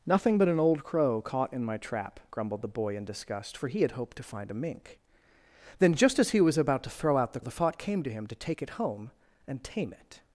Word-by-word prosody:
"Nothing 200 +3 +4
but 195 -2 +6
an 165 -2 +2
old 160 -2 +4
crow 140 -10 +2
caught 130 +3 -2
in 125 -2 -3
my 110 -1 -3
trap," 105 - -7
grumbled 105 -2 -5
the 115 - -6
boy 105 -1 -3
in 105 - -7
disgust, 105 0 -8
for - - -4
he 210 - -4
had 115 - +3
hoped 120 -1 -8
to - - -10
find 100 -2 -11
a 100 - -9
mink. 325 - -8 0.8
Then, 180 -3 +8
just 265 - +5
as 245 -1 +5
he 220 - +4
was 160 -4 +6
about 140 -4 +2
to - - -8
throw 150 -3 +1
out 125 -3 +1
the 130 - -7
the 125 +1 -10
thought 165 +5 0
came 205 -4 -2
to 130 -4 -5
him 110 -1 -8
to 115 - -11
take 160 +7 -6
it 145 - -7
home 105 +4 -4 0.4
and 135 -2 -8
tame - - -5
it. - - -22
135 Hz, 255 wpm, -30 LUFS, 110-170 Hz, 0.8 s, Then